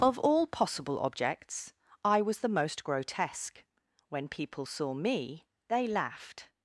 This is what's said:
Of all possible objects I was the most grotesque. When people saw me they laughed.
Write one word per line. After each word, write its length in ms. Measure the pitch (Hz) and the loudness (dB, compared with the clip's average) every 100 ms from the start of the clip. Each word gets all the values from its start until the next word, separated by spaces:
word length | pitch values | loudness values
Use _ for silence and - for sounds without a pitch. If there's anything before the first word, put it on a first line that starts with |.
Of 160 | 254 247 | 6 6
all 300 | 294 311 330 | 4 4 2
possible 520 | - - - 139 139 | 0 0 0 -4 0
objects 720 | 131 - 123 - - - - _ _ - | -2 0 -2 -2 -10 -12 -12 _ _ -2
I 200 | 208 214 | 4 4
was 160 | 208 214 | 4 0
the 100 | 240 | 0
most 340 | 190 151 - | 2 0 -2
grotesque. 800 | - 135 131 - 175 - - - _ _ _ _ _ | -2 -2 -2 -4 -4 -4 -12 -14 _ _ _ _ _
When 220 | 147 143 | -6 -6
people 340 | - 147 - | -6 -8 -6
saw 320 | 135 - 143 | -8 -4 -4
me 540 | 131 196 233 123 156 _ _ _ | -2 -2 -2 -4 -10 _ _ _
they 180 | 240 247 | -2 0
laughed. 640 | 208 127 - - - - _ | -2 -2 -8 -16 -18 -20 _